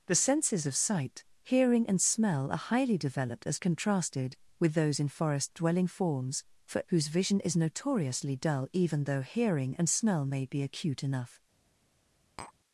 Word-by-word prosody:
The 180 - +2
senses 250 - +4
of 140 -2 -3
sight, 145 - 0 0.2
hearing, 250 -2 +4
and 190 -3 +1
smell 170 - +3
are 165 - -5
highly 240 -2 +3
developed 130 -6 -4
as 145 - -1
contrasted 165 -7 -1 0.2
with 170 -3 +3
those 150 -3 +2
in 145 -1 -1
forest 140 -3 -1
dwelling 175 +2 +1
forms, 145 -7 -3 0.2
for - - -3
whose 165 -5 +2
vision 185 +5 +1
is 175 -3 -1
notoriously 160 - -1
dull 135 -1 -2
even 170 -5 +1
though 140 -1 -2
hearing 150 - -1
and 170 -2 +1
smell 190 -3 +3
may 135 -1 -3
be 140 +2 -4
acute 140 +1 -5
enough. 130 -3 -5
160 Hz, 155 wpm, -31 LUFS, 140-190 Hz, 0.2 s, senses